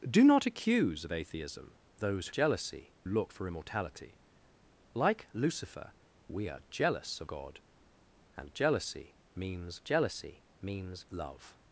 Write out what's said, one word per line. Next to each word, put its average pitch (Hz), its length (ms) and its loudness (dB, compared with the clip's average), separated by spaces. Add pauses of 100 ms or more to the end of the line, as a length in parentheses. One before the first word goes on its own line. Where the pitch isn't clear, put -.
Do 190 140 10
not 285 240 10
accuse 139 580 2
of 82 60 -6
atheism 78 600 -6 (260)
those 98 320 -2
jealousy 135 640 -2 (100)
look 98 260 0
for - 160 -8
immortality. 85 720 -8 (800)
Like 185 400 0
Lucifer, - 580 -4 (340)
we 98 220 -6
are 69 120 -10 (100)
jealous - 500 -2
of 92 100 -10
God; 71 360 -10 (760)
and 73 160 -14
jealousy 127 640 -2 (180)
means 90 480 -6
jealousy 135 600 -2 (180)
means 95 460 -8
love. 73 480 -10 (140)